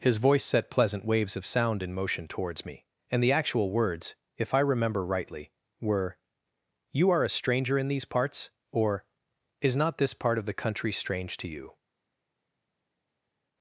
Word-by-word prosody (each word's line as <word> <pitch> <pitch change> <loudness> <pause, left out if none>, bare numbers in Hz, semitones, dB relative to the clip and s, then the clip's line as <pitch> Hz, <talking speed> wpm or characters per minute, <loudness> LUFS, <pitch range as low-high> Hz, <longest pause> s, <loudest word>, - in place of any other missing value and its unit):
His 125 -4 +4
voice 135 +5 +5
set - - +4
pleasant 105 -5 +2
waves 110 -3 +1
of 95 - -6
sound 115 -4 +3
in 90 0 -6
motion 95 -3 -3
towards 85 -1 -4
me, - - -13 0.3
and 125 0 +2
the 125 - +5
actual 125 -9 +1
words, 95 -6 -1 0.2
if - - -4
I 135 - +4
remember 115 -8 +1
rightly, 90 -5 -5 0.3
were 95 -4 -2 0.7
"You 180 +7 +3
are 175 - +3
a - - 0
stranger 130 +2 +1
in 135 0 -1
these 140 -1 -1
parts?" 135 +2 0 0.2
or 105 -3 0 0.6
"Is 135 -2 +3
not 155 +4 0
this 140 -2 +2
part 115 -1 0
of 110 - -9
the 105 - -4
country 110 0 -3
strange 90 -2 -2
to - - -7
you?" 80 -3 -12
110 Hz, 170 wpm, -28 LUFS, 95-130 Hz, 0.7 s, voice